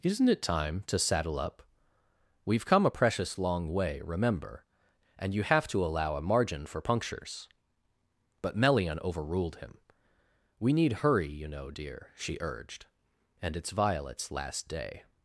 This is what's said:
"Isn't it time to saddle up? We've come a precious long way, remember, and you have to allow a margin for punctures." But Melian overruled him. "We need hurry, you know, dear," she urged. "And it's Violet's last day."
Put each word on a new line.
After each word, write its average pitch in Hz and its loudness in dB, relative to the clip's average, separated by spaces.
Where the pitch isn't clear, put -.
"Isn't 220 4
it - 4
time 80 0
to 98 0
saddle 80 2
up? - -6
We've 110 2
come 190 6
a 139 6
precious - 2
long 87 0
way, 82 0
remember, 95 -2
and 98 -4
you 104 0
have 156 2
to 95 0
allow 80 0
a 73 -4
margin 87 2
for 80 -8
punctures." - -4
But 92 -4
Melian 104 2
overruled 85 -2
him. - -16
"We 120 2
need 151 2
hurry, 110 4
you 73 -8
know, 71 -8
dear," 71 -12
she - -6
urged. 62 -10
"And 82 -2
it's 82 -6
Violet's 87 -2
last 69 -8
day." 67 -8